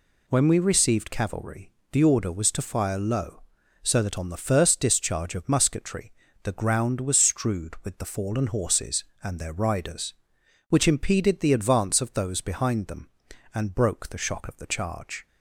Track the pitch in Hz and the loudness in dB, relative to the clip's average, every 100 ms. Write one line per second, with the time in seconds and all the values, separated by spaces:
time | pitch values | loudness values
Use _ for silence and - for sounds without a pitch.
0 | _ _ _ 131 151 170 185 185 - 110 | _ _ _ 4 6 4 4 2 2 2
1 | - - 110 - - - - _ _ 135 | 0 -4 -4 -6 -10 -16 -18 _ _ 4
2 | 156 127 92 87 107 - - 120 98 98 | 4 4 0 -2 -2 -2 -4 -2 0 0
3 | 104 117 82 - - _ _ _ - 123 | -2 -2 -4 -14 -20 _ _ _ 0 2
4 | 104 101 90 82 - 135 170 - 127 - | 2 -4 -8 -8 2 4 4 2 2 0
5 | - 82 85 92 - 139 - - - - | 0 -4 -4 -6 -2 0 0 -2 -10 -14
6 | - _ _ _ - 95 110 113 117 127 | -14 _ _ _ -10 -2 0 2 0 -2
7 | 131 143 - - 117 95 80 - - - | 0 2 2 0 -2 -2 -6 -10 -12 -10
8 | - - 98 117 131 117 85 - 57 - | -8 -6 -4 -2 -2 -2 0 -2 -2 -8
9 | - _ 101 87 80 82 110 101 85 90 | -8 _ -8 -6 -6 -2 0 0 -4 -10
10 | - _ _ _ _ _ _ 160 - 143 | -12 _ _ _ _ _ _ 4 4 2
11 | - 196 196 185 156 127 104 123 95 - | 4 4 4 2 2 2 4 2 2 -2
12 | 123 - 92 92 - 90 127 113 98 76 | -2 -4 -4 -4 -6 -2 0 0 -4 -10
13 | - _ _ - - 110 107 92 117 - | -14 _ _ -20 -8 -4 -4 2 0 0
14 | - - - - - - - - 87 78 | -10 -8 -6 -6 -8 -14 -8 -6 -6 -8
15 | - - _ _ | -12 -16 _ _